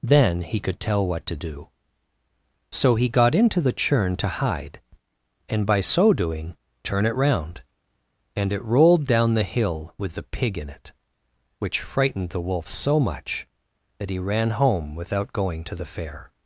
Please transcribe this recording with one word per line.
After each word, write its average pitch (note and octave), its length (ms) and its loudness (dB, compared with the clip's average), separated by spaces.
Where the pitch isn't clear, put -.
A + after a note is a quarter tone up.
Then A#2 380 6
he G2+ 180 -4
could F#2+ 200 -2
tell G#2 260 0
what E2+ 220 -4
to E2+ 80 -4
do. D2+ 340 -8
So B2 240 4
he A#2+ 140 0
got A#2+ 260 4
into G#3 260 4
the C3 120 2
churn G2 440 0
to G2+ 100 -2
hide, D#2 520 -4
and G#2+ 180 0
by G#2 160 2
so G3 320 4
doing E2 420 -2
turn G2+ 220 0
it A2+ 100 0
round, A2 460 -2
and G2+ 160 0
it G2+ 120 -4
rolled D3+ 420 4
down A#2 280 2
the A2 100 2
hill E2+ 540 -2
with G2 160 -6
the D#2+ 100 -8
pig G#2+ 340 -4
in D2+ 120 -8
it, - 220 -18
which - 220 -4
frightened B2+ 480 -2
the F2+ 120 -4
wolf F2 280 -4
so D3 300 0
much, E2 480 -4
that G2 100 -6
he F#2 80 -4
ran G#2+ 340 0
home G2+ 440 0
without G2 380 -4
going F2 320 -2
to - 100 -8
the F2 100 -8
fair. - 460 -10